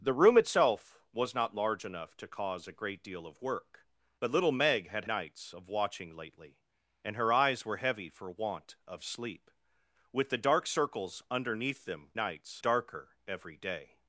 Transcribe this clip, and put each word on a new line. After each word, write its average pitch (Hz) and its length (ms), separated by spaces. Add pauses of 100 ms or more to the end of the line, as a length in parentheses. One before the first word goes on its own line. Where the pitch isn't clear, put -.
The 131 100
room 185 220
itself 165 640 (140)
was 120 220
not 113 180
large 104 320
enough 87 320
to 104 100
cause 92 400
a 95 40
great 98 320
deal 87 240
of 78 120
work; - 460 (340)
but 120 120
little 170 200
Meg 127 360
had 101 180
nights 98 500
of 87 140
watching 98 480
lately, 80 480 (400)
and 107 140
her 117 160
eyes 131 320
were 110 100
heavy 110 320
for 90 240
want 95 460 (100)
of 90 160
sleep, - 480 (600)
with 135 160
the 127 80
dark 143 280
circles 120 640
underneath 123 540
them 73 280
nights 101 500
darker 117 600 (100)
every 87 280
day. 78 440 (100)